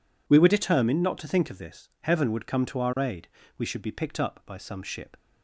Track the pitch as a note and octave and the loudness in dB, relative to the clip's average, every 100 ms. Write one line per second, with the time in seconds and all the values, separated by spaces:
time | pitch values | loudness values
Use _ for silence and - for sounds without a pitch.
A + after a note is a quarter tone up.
0 | _ _ _ D3 F3 G3+ - D#3 A#2 D#3 | _ _ _ 6 8 4 2 2 4 2
1 | F3+ - C#3+ F#3 D3 F2+ E2 - - _ | 0 -4 -2 0 0 -6 -14 -16 -20 _
2 | - E3 B2+ A2 - B2+ B2+ C3 B2 B2 | -2 0 2 -2 -2 -2 -2 -2 -2 -2
3 | C3+ F2+ - _ - - A#2 A2+ G#2+ - | -4 -6 -12 _ -20 -8 -6 -4 -8 -6
4 | D#3 - C3 - - F#2+ - F#2+ F#2+ - | -8 -4 -6 -6 -16 -16 -10 -10 -10 -12
5 | - - _ _ | -12 -20 _ _